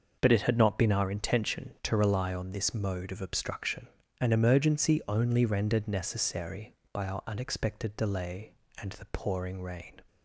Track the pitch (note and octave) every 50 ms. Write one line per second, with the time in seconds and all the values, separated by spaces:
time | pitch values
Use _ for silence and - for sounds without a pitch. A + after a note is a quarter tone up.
0 | _ _ _ _ - B2 A#2+ G#2 - - A#2 A#2 A2+ G#2+ - - A#2 G#2 G#2 G2
1 | G2 F#2+ G2 G#2 - - - A#2 G#2 - - - - - - _ - - A#2 G#2
2 | G#2 G2+ G2+ F#2+ F#2 F#2 F#2 F#2 F#2 F#2 F#2+ G2+ - - - A2 G2+ G2 F#2 F2+
3 | F2+ F#2+ F#2+ G2 G2 F#2 - - - - - - - - - - - - _ _
4 | _ _ _ _ C3 A#2 A2+ A2+ A2+ A#2 B2+ C#3 C#3 D#3 D3+ D3 - - D#3 -
5 | - - G#2 A2 A#2 A#2+ A#2+ A#2+ B2 G#2+ G#2+ G2 G#2 G#2+ A2 A2 G#2+ - G2+ F#2+
6 | E2+ - - A2+ - - - F2+ E2+ E2+ F#2+ G2+ A2 - _ _ _ _ _ G2+
7 | G2 F#2+ F#2+ F#2+ _ - G#2+ G2+ B2+ - - - - G#2+ - - - G#2+ - -
8 | A2+ G#2 G2 F#2 F2+ F2 F2+ F#2+ G#2+ - _ _ _ _ _ - - G2 F#2+ -
9 | F#2+ _ - - - G#2+ F#2 F#2 F#2 F#2 F#2+ F#2 F2+ F2+ F2+ F2 - - - -
10 | - _ _ _